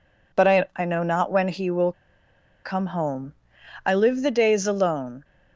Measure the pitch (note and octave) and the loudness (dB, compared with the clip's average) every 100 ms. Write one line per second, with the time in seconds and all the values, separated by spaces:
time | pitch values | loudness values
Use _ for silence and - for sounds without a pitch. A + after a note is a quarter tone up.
0 | _ _ _ - F#3+ G3 - - F3 E3+ | _ _ _ 2 4 4 0 -6 -2 -2
1 | E3+ E3+ F#3 F#3+ F#3 F#3 F#3 F3 F3 - | 0 0 0 0 0 -4 -4 0 -2 -2
2 | _ _ _ _ _ _ - F#3+ F#3 F3 | _ _ _ _ _ _ -8 -6 -4 -4
3 | D3+ C3+ C3+ _ _ _ - - - F#3+ | -4 -4 -10 _ _ _ -20 -8 -2 2
4 | A3+ C4 C#4 A#3 A3 G#3+ G3 G3+ F3+ D3+ | 2 2 -2 2 2 2 0 0 0 0
5 | B2+ B2 _ _ _ | -6 -12 _ _ _